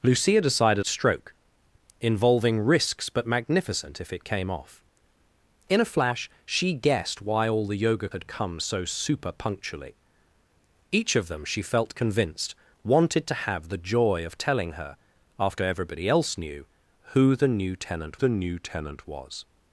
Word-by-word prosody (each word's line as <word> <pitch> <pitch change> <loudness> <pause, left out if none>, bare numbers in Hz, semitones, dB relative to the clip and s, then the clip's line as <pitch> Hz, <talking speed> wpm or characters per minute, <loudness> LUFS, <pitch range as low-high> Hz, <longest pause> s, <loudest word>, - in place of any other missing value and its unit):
Lucia 160 - +5
decided 115 - +4
stroke, - - 0 0.7
involving 115 0 +4
risks 150 +8 +3
but 120 -2 -2
magnificent 120 +10 -1
if - - -11
it - - -7
came 95 -3 -3
off. 85 -8 -10 0.9
In 195 +4 +6
a 235 - +4
flash 125 - 0 0.2
she 180 -1 +1
guessed 140 -6 0
why 110 +2 +1
all 110 -1 0
the 100 0 -3
Yoga 110 +1 0
had - - -10
come 85 -2 -6
so 90 - -2
super 140 - -2
punctually; 100 -3 -8 1.0
each 220 -2 +3
of 115 -8 +2
them 75 -3 -9
she 105 +8 -3
felt 115 +1 -1
convinced 110 -7 -1 0.3
wanted 160 -1 +4
to - - -1
have 90 -7 -4
the 100 - -5
joy 100 -2 +1
of - - -12
telling 85 -1 -1
her, 75 -3 -11 0.4
after 95 -1 -1
everybody 95 0 -3
else 160 -4 +3
knew, 75 -5 -10 0.5
who 135 0 +6
the 140 +2 +3
new 95 -6 -1
tenant 80 -3 -8
the 135 - +2
new 90 -6 -2
tenant 75 -3 -10
was. - - -11
110 Hz, 155 wpm, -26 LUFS, 90-125 Hz, 1.0 s, In